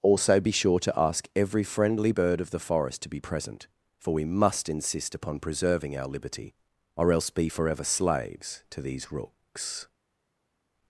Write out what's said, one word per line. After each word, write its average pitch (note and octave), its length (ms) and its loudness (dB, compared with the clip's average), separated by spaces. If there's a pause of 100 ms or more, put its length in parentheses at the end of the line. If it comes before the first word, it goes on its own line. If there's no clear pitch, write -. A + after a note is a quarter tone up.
Also G2 380 6
be G#2 120 2
sure F2+ 280 4
to - 180 0
ask D#2+ 380 0
every G2+ 280 2
friendly G#2+ 480 2
bird F2+ 300 2
of F2 120 -6
the E2+ 80 -4
forest D2+ 420 -2
to - 80 -12
be D2 100 -8
present, C#2 480 -8 (320)
for E2 160 -2
we D#2 120 0
must F#2+ 440 2
insist D#2 460 -4
upon D2+ 240 -6
preserving D2+ 580 -2
our C2+ 100 -6
liberty, - 460 -10 (420)
or F2 160 4
else E2 200 2
be E2 180 0
forever D#2+ 360 -2
slaves B1 840 -2
to - 120 -10
these C2 280 -8
rooks." - 800 -10 (1000)